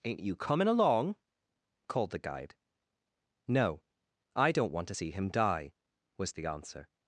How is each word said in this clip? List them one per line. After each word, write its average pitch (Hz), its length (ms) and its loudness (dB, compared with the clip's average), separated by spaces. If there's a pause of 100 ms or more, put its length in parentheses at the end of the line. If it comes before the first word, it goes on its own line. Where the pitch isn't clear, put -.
"Ain't 113 160 -4
you 95 160 -2
coming 175 320 2
along?' 190 480 4 (720)
called 107 220 0
the - 80 -6
guide. 69 380 -8 (920)
"No, 123 360 2 (520)
I 143 160 4
don't 123 200 2
want 85 160 -2
to 101 80 -6
see 85 180 -4
him 95 180 -2
die," 95 440 0 (440)
was 95 160 -4
the 80 140 -8
answer. 76 420 -8 (180)